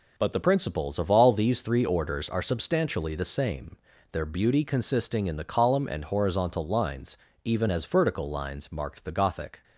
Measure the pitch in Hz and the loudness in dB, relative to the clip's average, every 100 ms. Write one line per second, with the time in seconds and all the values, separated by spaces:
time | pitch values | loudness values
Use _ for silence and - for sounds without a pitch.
0 | _ _ 104 - 175 190 - 82 73 73 | _ _ 0 2 2 2 0 -2 -4 -2
1 | 82 107 127 107 110 123 - 120 98 90 | 4 8 8 6 2 0 0 0 2 0
2 | 76 71 - 92 - 123 - 160 165 - | -2 -4 -4 -4 -2 -2 0 0 0 -2
3 | 80 80 92 - 127 71 69 - _ - | -4 -2 -2 0 -2 -4 -10 -18 _ -20
4 | _ 82 78 87 107 143 147 135 - 123 | _ -6 -4 0 2 2 2 -2 0 0
5 | - 110 98 78 - - 120 139 139 - | 0 -2 -2 -4 -2 2 4 2 -2 -6
6 | 78 101 101 90 90 87 78 107 82 67 | -2 0 2 0 -2 -4 -2 -2 -2 -4
7 | 69 - _ _ 117 113 113 - - 185 | -10 -14 _ _ -2 0 2 0 2 2
8 | 139 - 73 71 69 69 - 76 73 - | 2 0 -4 -4 -6 -8 -8 -6 -6 -8
9 | - 82 98 - 76 - _ | -6 0 0 0 -12 -14 _